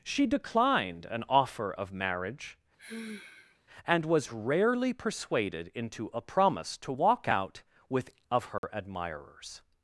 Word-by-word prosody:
She 280 - +2
declined 235 - +2
an 115 +5 -5
offer 135 -3 +3
of 100 -1 -7
marriage, 95 +6 -4 1.3
and 165 0 +4
was 155 -8 +2
rarely 215 - +2
persuaded 95 - -3
into 115 -2 -7
a 115 - -4
promise 195 0 +2
to 140 - -7
walk 165 - +3
out 95 0 0 0.3
with 130 -1 -2 0.2
of 125 -1 +2
her 100 - -7
admirers. 90 -8 -9
120 Hz, 120 wpm, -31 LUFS, -, 1.3 s, and